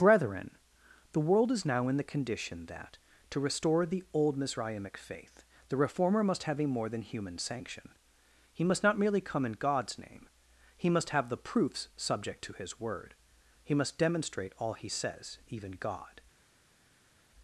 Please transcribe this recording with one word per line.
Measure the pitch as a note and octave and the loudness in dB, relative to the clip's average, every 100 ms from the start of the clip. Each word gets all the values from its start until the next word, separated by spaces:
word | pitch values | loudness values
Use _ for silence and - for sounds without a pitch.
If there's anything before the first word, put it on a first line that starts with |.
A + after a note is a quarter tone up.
Brethren, | F3+ A3 A#2+ F#2+ F#2+ - _ _ - - _ | 10 8 6 -4 -10 -16 _ _ -20 -20 _
the | E3 | 0
world | D3+ G3+ A#3+ | 4 6 6
is | A#3+ | 2
now | D#3 B2 B2+ | 0 0 2
in | C#3 | 0
the | C3+ | 0
condition | D3 B2 G2+ - E2+ | -2 -2 -4 -4 -10
that, | E2 E2 - - _ - _ | -10 -12 -14 -20 _ -20 _
to | C#3+ | -2
restore | C#3 - E3 D#3+ | -2 0 2 2
the | F3 F#3 - | 2 -4 -2
old | D#3 D3+ | 2 2
Mizraimic | C#3 C3+ B2+ A2 G#2+ G2 - | 2 -4 -4 -4 -4 -8 -12
faith, | - F2+ - - - - - | -12 -14 -14 -20 -20 -20 -4
the | C3+ | 2
reformer | C#3 - F3+ G#3+ | 2 4 4 4
must | G#3 F3+ | 4 2
have | - C#3+ | -2 0
a | |
more | D3 B2 A2 | 0 0 -2
than | A2+ | -4
human | G2+ A#2 G2 F2 | -6 -6 -6 -6
sanction; | - A#2+ - - - - _ _ _ _ _ | -6 -8 -10 -14 -16 -20 _ _ _ _ _
he | - | -2
must | E3+ F3+ | 2 4
not | G#3 G3+ | 4 4
merely | G#3 G3+ | 2 2
come | - D3+ | 0 0
in | B2 G#2+ C#3 | 0 0 0
God's | C#3 A2 - | 0 -2 -10
name, | - G#2 - _ _ _ - | -14 -18 -20 _ _ _ -20
he | _ F3 | _ 2
must | E3+ - | 2 2
have | D3 B2 | -2 0
the | A#2+ | -6
proofs | - A#3+ D3+ - - | -2 2 2 -2 -12
subject | - - A#2 G#2 - | -8 -4 -2 -4 -8
to | - | -12
his | - F#2 - | -10 -12 -8
word; | A2+ F#2 - - _ _ _ _ | -6 -6 -10 -20 _ _ _ _
he | - | -2
must | C#3+ C3+ - | 0 0 0
demonstrate | E3 E3+ - - F#2+ - | 2 2 -2 -6 -8 -6
all | A2+ | -6
he | - G#2 | -6 -8
says, | - A#2 - - - | -6 -6 -8 -16 -18
even | - A2+ G2 | -12 -10 -10
God. | F#2 A2 F#2 - - _ _ _ _ _ _ _ _ _ _ _ - | -6 -6 -6 -12 -20 _ _ _ _ _ _ _ _ _ _ _ -20